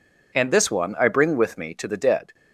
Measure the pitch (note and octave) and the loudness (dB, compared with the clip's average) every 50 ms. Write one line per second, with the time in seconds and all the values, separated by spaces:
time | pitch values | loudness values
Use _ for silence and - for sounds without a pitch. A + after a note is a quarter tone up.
0 | _ _ _ _ _ _ _ C3+ B2+ B2+ D#3 G#3 G3+ - A2+ F#2 F2 F#2+ G#2 D#2+ | _ _ _ _ _ _ _ -2 0 2 2 0 2 0 -2 -2 -2 -2 0 0
1 | B2 A#2 G2+ C3 D3 E3+ D#3 A#2+ A2 G#2 - - E2 D#2 E2+ - - G#2 G#2 F#2+ | 0 2 4 2 0 2 2 0 0 0 -2 -12 -12 -12 -10 -12 -8 -8 -6 -2
2 | G#2 G#2 G#2 - - - _ _ _ _ | 0 0 0 0 -2 -12 _ _ _ _